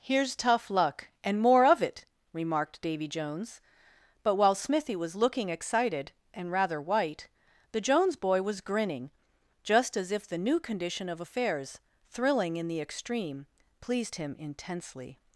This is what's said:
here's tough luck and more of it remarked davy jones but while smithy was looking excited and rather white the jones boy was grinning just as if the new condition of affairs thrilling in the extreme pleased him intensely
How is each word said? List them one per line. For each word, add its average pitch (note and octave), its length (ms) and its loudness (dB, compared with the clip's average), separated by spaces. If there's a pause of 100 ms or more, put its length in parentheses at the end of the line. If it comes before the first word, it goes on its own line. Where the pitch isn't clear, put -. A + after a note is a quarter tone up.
here's C4+ 320 0
tough A#3 360 2
luck F3 380 2 (140)
and G3+ 160 0
more B3 240 8
of C4+ 200 8
it - 220 -6 (280)
remarked E3 480 -2
davy D#3 300 -6
jones D#3 500 -8 (640)
but G#3 120 2
while G3 200 6
smithy C#4 400 -2
was E3+ 180 -6
looking A3 360 0
excited E3+ 640 -2 (200)
and F3 200 -8
rather F3+ 280 0
white E3+ 460 -2 (460)
the A3 80 -2
jones D4+ 340 2
boy F#3+ 260 2
was G3 200 -6
grinning F3+ 500 -4 (500)
just A#3 360 2
as F#3 160 -4
if G#3 120 -6
the E3+ 120 -6
new C4 240 0
condition F#3 480 -6
of E3+ 100 -8
affairs E3+ 640 -4 (260)
thrilling A#3+ 480 0
in E3 140 -4
the E3 100 -4
extreme D3+ 680 -8 (360)
pleased A#3+ 340 -4
him D3 220 -8
intensely D3 840 -12 (160)